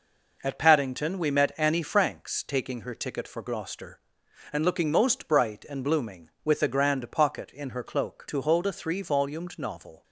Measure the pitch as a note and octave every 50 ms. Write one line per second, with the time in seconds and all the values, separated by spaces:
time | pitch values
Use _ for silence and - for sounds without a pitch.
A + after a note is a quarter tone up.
0 | _ _ _ _ _ _ _ _ - C#3 C3+ - D3+ D#3+ D#3 C#3 C#3 C3 B2+ -
1 | D3 E3 F#3+ F#3 E3+ D3 C#3 C#3+ C#3+ C#3+ - - D#3 D3+ D#3+ F3 D3+ - - G#3
2 | F#3 B2+ F2+ - _ - - - - - C#3+ C3+ B2+ - B2+ A#2+ F#2+ B2 A2+ -
3 | - C3 - B2 A2+ - - A#2 G#2 - A#2+ A2 G2 - - - - F2 F2+ _
4 | _ _ _ _ _ _ _ - - - - D3+ D#3 F3 F3 - E3 D3+ D3 F3+
5 | A#3+ B3+ - - - _ D#3 C#3+ B2 A2 G#2 - - - C#3+ C#3 B2 C#3 D#3+ D#3
6 | B2 G#2+ F#2+ F2 E2+ - _ _ _ D#3 D3+ - D#3 C3+ B2 C#3 C#3+ C#3+ C#3+ C3+
7 | A#2+ - - - D#3 C3+ - - G2+ - - C3+ D3 B2+ G#2 B2 A2+ - - D3
8 | B2 F#2+ - - - - - C#3 B2+ D3 E3 E3+ F3 G3+ - - - D#3+ E3+ G3
9 | F#3 - D3 C#3 C#3 C#3+ D3 D#3+ F3+ F3 - - C#3+ G#2+ F2+ F2+ - F2 D#2+ D#2+
10 | _ _